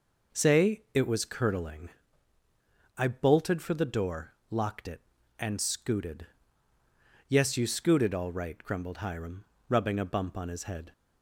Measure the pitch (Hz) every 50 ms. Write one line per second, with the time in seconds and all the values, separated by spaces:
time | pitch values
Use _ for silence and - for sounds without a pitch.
0 | _ _ _ _ _ _ _ - - 156 147 156 180 214 220 - _ _ _ 135
1 | 127 117 113 110 - - - - 123 110 95 90 82 78 76 78 82 87 - _
2 | _ _ _ _ _ _ _ _ _ _ _ _ _ _ _ _ _ _ _ -
3 | 131 131 127 - - 131 147 160 160 - 180 160 - - 175 151 165 127 - 113
4 | 98 90 85 80 80 - _ _ _ _ 113 113 107 104 - - _ 92 80 -
5 | _ _ _ _ _ _ _ - 120 110 104 101 - - - - _ - 113 101
6 | 90 85 76 78 82 - _ _ _ _ _ _ _ _ _ _ _ _ _ _
7 | _ _ _ - _ _ 131 139 139 131 - 127 120 110 - - - 170 165 151
8 | 120 101 95 90 90 90 85 90 87 82 78 _ - - 104 90 90 90 90 -
9 | 110 98 85 82 82 85 87 95 - _ _ _ _ _ 123 117 98 107 101 101
10 | 98 90 - 101 95 90 - 95 90 87 87 82 - - 92 80 82 - - _
11 | _ _ _ _